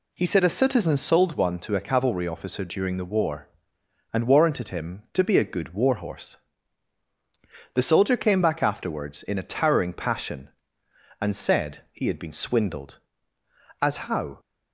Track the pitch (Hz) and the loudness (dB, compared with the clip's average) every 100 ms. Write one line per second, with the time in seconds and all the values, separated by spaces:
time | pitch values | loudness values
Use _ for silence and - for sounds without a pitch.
0 | _ _ 180 196 180 - 262 247 165 143 | _ _ 2 4 4 4 4 2 2 2
1 | - 165 185 113 90 87 - 101 - 131 | 4 4 4 2 -2 -2 -2 -4 0 0
2 | 127 92 87 82 95 - 90 - 95 92 | 0 -2 -4 -4 -6 -6 -4 -4 -4 -4
3 | 90 107 87 73 - _ _ _ _ _ | -2 -2 -2 -4 -12 _ _ _ _ _
4 | _ 113 117 139 165 147 113 87 82 95 | _ -4 4 4 4 0 -6 -6 -8 -12
5 | _ - 185 185 110 92 78 90 131 110 | _ 0 4 2 2 -4 -6 -2 0 0
6 | 82 67 - - _ _ _ _ _ _ | -6 -12 -14 -16 _ _ _ _ _ _
7 | _ _ _ _ _ - - - - 160 | _ _ _ _ _ -20 -4 -2 4 4
8 | 202 247 220 190 170 147 113 98 92 76 | 4 2 2 2 2 2 -2 -2 -6 -6
9 | 73 - - 98 - - 156 131 90 87 | -6 -6 -4 -6 -4 0 2 2 0 -4
10 | - - - 71 69 _ _ _ _ _ | -4 -4 -4 -8 -12 _ _ _ _ _
11 | _ - 104 104 - 151 76 - _ - | _ -4 -2 0 2 0 -2 -10 _ -4
12 | 123 80 82 - - 120 104 76 69 - | -4 -2 -4 -4 0 0 0 -4 -12 -20
13 | _ _ _ _ _ _ _ - 147 - | _ _ _ _ _ _ _ -4 -2 -2
14 | - 202 87 69 _ _ _ | -4 -4 -4 -10 _ _ _